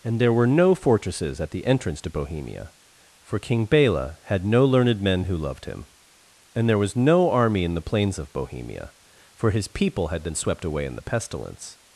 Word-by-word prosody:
And 115 -1 -3
there 120 -1 +4
were 120 +1 +4
no 175 +8 +6
fortresses 115 - -1
at - - -6
the - - -8
entrance 125 - 0
to - - -8
Bohemia; 75 -3 -9 0.5
for - - -6
King 115 -2 -2
Bela 100 - +3
had 100 -3 -2
no 120 +6 +5
learned 125 -4 +4
men 95 -2 0
who 90 -1 -3
loved 70 -5 -8
him. - - -12 0.7
And 115 0 +1
there 110 -2 +3
was 100 -1 -1
no 165 +8 +5
army 115 -6 +2
in 85 0 -2
the 85 - -7
plains 100 -3 0
of - - -11
Bohemia; - - -10 0.4
for 115 - +1
his 105 -3 -2
people 190 - -2
had 85 -1 -6
been 85 -1 -7
swept - - -3
away 75 -3 -4
in 65 - -10
the - - -13
pestilence. - - -7
105 Hz, 200 wpm, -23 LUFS, 85-120 Hz, 0.7 s, no